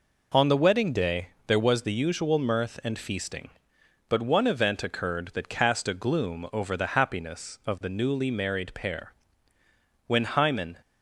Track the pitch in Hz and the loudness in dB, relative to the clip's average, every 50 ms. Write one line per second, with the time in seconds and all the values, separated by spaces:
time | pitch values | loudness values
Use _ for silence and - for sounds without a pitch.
0 | _ _ _ _ _ _ - 135 139 143 143 139 151 180 208 240 226 175 123 101 | _ _ _ _ _ _ 4 4 6 6 4 6 6 4 4 4 0 0 0 2
1 | 90 87 87 87 87 - _ _ _ - 110 107 110 123 123 117 - 107 104 113 | 2 2 0 -2 -4 -8 _ _ _ 2 2 4 6 4 2 2 0 -2 -2 0
2 | 139 170 170 - 165 151 156 151 139 117 113 113 117 113 - - - 117 113 - | 0 -2 -2 -2 0 0 0 2 2 2 0 0 0 -4 -8 -8 -6 -6 -6 -6
3 | - - 98 92 - - - - - - _ _ _ _ _ _ _ _ _ _ | -4 -6 -6 -6 -6 -8 -10 -12 -12 -16 _ _ _ _ _ _ _ _ _ _
4 | _ _ 117 110 117 120 151 196 247 247 175 117 113 101 104 - - 95 - - | _ _ 0 0 2 2 2 2 4 2 2 2 2 0 2 -2 -6 -6 -6 -4
5 | 101 90 87 87 87 90 - 92 87 _ - - 120 117 120 - - 107 95 92 | -4 -2 -2 -4 -6 -6 -8 -8 -8 _ 0 2 2 2 2 0 -2 -4 -4 -2
6 | 104 120 151 170 120 87 85 82 85 - - 110 101 95 95 87 95 - - 135 | -2 -2 0 0 -2 -4 -6 -8 -10 -6 -4 -6 -4 -2 -2 -2 -2 0 2 0
7 | 135 - - 90 82 80 80 - - - - _ _ - 101 90 - 92 95 101 | 0 0 -2 -8 -8 -8 -12 -12 -14 -16 -16 _ _ -6 -4 -4 -4 -6 -4 -2
8 | 120 135 139 135 135 131 123 101 98 98 98 95 92 - - - - 98 82 - | -2 -2 0 -2 -2 -2 -2 -2 -2 -2 -2 -4 -6 -8 -10 -6 -6 -6 -6 -6
9 | - - _ _ _ _ _ _ _ _ _ _ _ _ _ _ _ _ _ _ | -10 -14 _ _ _ _ _ _ _ _ _ _ _ _ _ _ _ _ _ _
10 | _ - 117 117 117 - - 147 147 151 139 107 87 82 85 - _ _ _ _ | _ 2 2 2 2 2 2 2 2 2 2 -2 -4 -6 -10 -16 _ _ _ _